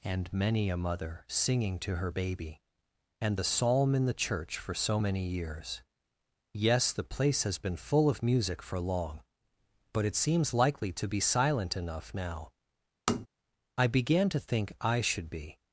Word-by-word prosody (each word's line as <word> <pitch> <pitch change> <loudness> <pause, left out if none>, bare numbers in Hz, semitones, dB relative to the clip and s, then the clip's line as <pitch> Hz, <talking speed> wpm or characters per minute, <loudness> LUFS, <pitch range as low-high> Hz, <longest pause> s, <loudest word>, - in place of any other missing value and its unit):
"And 95 -3 -4
many 105 +1 +1
a 90 - -2
mother 85 -1 -5
singing 115 -8 +1
to 95 -1 -3
her 90 +1 -3
baby; 90 -4 -5 0.6
and 105 -2 0
the 95 -2 -2
psalm 130 +6 +4
in 130 -1 +3
the 125 - +1
church - - -3
for - - -7
so 105 -1 +1
many 95 -3 -1
years! 85 -4 -6 0.7
Yes, 115 +4 +4
the - - -5
place 140 0 +1
has 100 -5 -2
been 85 +2 -5
full 150 - +4
of 140 - -1
music 120 -6 +1
for 90 - -6
long; 85 -4 -4 0.7
but 110 -1 +1
it 105 -1 0
seems 155 -3 +3
likely 125 -4 +2
to 105 - -4
be 100 0 -2
silent 125 - +3
enough 85 -2 -8
now." 85 -4 -7 1.3
"I 125 - +6
began 150 +10 +3
to 150 -5 -1
think 110 -7 -2
I 120 +1 +1
should 85 -5 0
be 80 -2 -11
100 Hz, 170 wpm, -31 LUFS, 90-125 Hz, 1.3 s, I